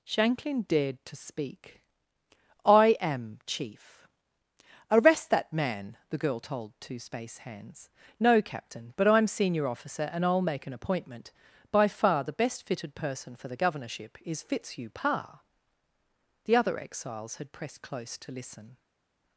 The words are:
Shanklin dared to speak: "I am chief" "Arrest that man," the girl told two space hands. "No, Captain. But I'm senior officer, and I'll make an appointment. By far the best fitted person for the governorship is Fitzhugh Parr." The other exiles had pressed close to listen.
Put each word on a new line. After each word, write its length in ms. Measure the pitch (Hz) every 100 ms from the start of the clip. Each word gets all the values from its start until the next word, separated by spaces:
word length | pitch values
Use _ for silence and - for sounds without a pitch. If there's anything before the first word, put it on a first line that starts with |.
Shanklin 600 | - - 220 247 294 269
dared 400 | 202 156 139 131
to 100 | -
speak: 680 | - - - 135 - - - _ _ _ _ _ _ _ _
"I 320 | - 208 220 220
am 380 | 175 131 113 110
chief" 640 | - - 123 120 - - _ _ _ _ _ _ - - _
"Arrest 380 | 220 262 320 -
that 240 | 208 -
man," 420 | 160 139 104 101 - _
the 80 | 156
girl 220 | 151 117
told 340 | - 131 107 _
two 160 | - 123
space 400 | - 117 113 -
hands. 540 | 127 104 107 - - _ - _
"No, 220 | 233 226
Captain. 540 | - - _ 117 117 -
But 100 | 202
I'm 200 | 220 220
senior 400 | - 190 165 139
officer, 420 | 120 151 - 151
and 140 | 170
I'll 160 | 180 185
make 240 | 180 139
an 80 | -
appointment. 580 | 123 - 185 - 120 - _ _ _ _
By 160 | 208 208
far 360 | - 202 156
the 100 | 135
best 320 | - 247 -
fitted 300 | - 185 151
person 400 | - 151 131 -
for 120 | 123 127
the 80 |
governorship 640 | 123 180 147 117 - 110 -
is 200 | - 156
Fitzhugh 460 | - 277 - - 113
Parr." 540 | - 285 226 - - _ _ _ _ _ _ _ _ _ _ -
The 100 | 233
other 220 | 220 -
exiles 580 | - - 135 110 113 -
had 160 | 143
pressed 300 | - 151 -
close 340 | - 131 117 -
to 160 | -
listen. 460 | 127 - - 110 127 _ _ _ _ _